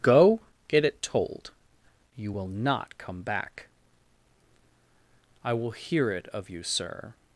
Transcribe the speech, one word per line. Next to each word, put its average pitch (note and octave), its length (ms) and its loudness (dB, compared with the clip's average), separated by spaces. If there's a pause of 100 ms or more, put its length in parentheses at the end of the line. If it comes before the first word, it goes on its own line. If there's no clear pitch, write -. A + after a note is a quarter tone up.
"Go, F3 400 8 (260)
get D3+ 180 4
it - 160 -4
told. - 500 -4 (640)
You G#2 160 -8
will G2+ 180 -6
not A2 500 -4
come F#2 240 -12
back." - 460 -6 (1800)
"I B2 100 0
will A#2 180 -2
hear C3+ 400 -2
it F2+ 220 -6
of G2+ 160 -8
you, F2 140 -10
sir." - 500 -6 (240)